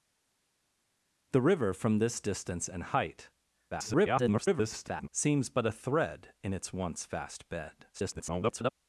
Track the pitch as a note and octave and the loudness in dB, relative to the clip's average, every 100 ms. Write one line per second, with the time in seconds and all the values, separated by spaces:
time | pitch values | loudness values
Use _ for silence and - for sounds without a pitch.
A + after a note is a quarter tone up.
0 | _ _ _ _ _ _ _ _ _ _ | _ _ _ _ _ _ _ _ _ _
1 | _ _ _ C3 C3 F#3+ G#2 F2+ A#2 G#2+ | _ _ _ 4 4 4 2 2 2 4
2 | A#2 - G#2 F#2 - F2 - F2+ E2+ C3+ | 2 0 -2 -4 -4 -6 -6 -6 -2 0
3 | F2+ - - _ _ _ _ E2+ - C3 | 0 -8 -20 _ _ _ _ -6 0 2
4 | G#3 B2 A#2+ G#2 - G2+ A2 - - F2 | 4 4 4 2 2 0 0 -4 -6 -6
5 | G#2 - D3+ D3 A#2+ B2+ A2+ - - D3+ | -6 -2 2 2 2 0 0 -2 -2 0
6 | G#2+ D2+ - _ G2+ F#2+ - F#2 F2+ D2 | 0 -4 -16 _ -4 -4 -4 -4 -4 -4
7 | - E2+ C#2 - - E2 D2+ - - - | -8 -8 -8 -12 -10 -10 -10 -16 -20 -6
8 | G2 - - F2 A2+ - E3+ _ | -6 -4 -6 -2 -2 0 -4 _